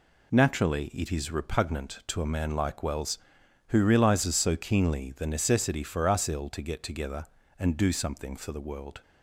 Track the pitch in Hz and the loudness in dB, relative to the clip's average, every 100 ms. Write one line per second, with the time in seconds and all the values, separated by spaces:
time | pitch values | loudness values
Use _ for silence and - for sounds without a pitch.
0 | _ _ _ 117 135 - 87 73 71 - | _ _ _ 4 4 4 2 2 -2 -4
1 | 85 85 71 78 - - 87 76 67 - | -2 -2 -2 -4 0 0 2 -2 -6 -12
2 | - - 78 78 78 76 71 - 78 76 | -8 -4 -2 -2 -2 -2 -4 -4 -4 -4
3 | 76 - _ _ _ _ _ 113 101 117 | -6 -8 _ _ _ _ _ 4 6 6
4 | 113 98 90 - - 82 - 104 90 71 | 6 4 2 0 0 0 2 4 4 2
5 | 65 - 78 78 - 120 - 76 71 85 | -6 -6 -4 -2 2 2 0 -4 -4 0
6 | 85 101 - 73 71 - 76 78 - 78 | 2 2 0 -4 -6 -8 -8 -8 -8 -8
7 | 69 71 78 _ _ _ 92 78 98 85 | -6 -8 -10 _ _ _ 0 4 2 2
8 | 80 69 67 67 - 73 71 69 69 - | -4 -6 -10 -8 -8 -8 -8 -10 -12 -16
9 | _ _ | _ _